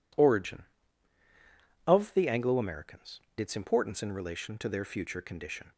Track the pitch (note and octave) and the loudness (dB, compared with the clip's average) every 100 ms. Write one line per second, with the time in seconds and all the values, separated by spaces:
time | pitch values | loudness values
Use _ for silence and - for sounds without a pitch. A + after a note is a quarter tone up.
0 | _ - D3 G#2+ F2 - - _ _ _ | _ 6 6 6 0 -12 -18 _ _ _
1 | _ _ _ _ - _ _ _ - F#3+ | _ _ _ _ -20 _ _ _ 6 6
2 | G#3 F#3+ D#3+ A#2 B2 B2+ G2+ D#2 - - | 6 2 2 2 2 0 0 -6 -14 -20
3 | - - _ - G#2+ G#2+ G2 A3+ G#2+ G#2 | -18 -20 _ -8 -6 -6 0 0 0 -6
4 | G#2 F#2+ E2+ E2+ - A2 A2+ G2 G2+ G#2 | -6 -6 -6 -8 -10 -6 -4 -4 -4 -6
5 | E2+ F2+ - E2+ D2+ - - | -6 -8 -10 -12 -10 -12 -12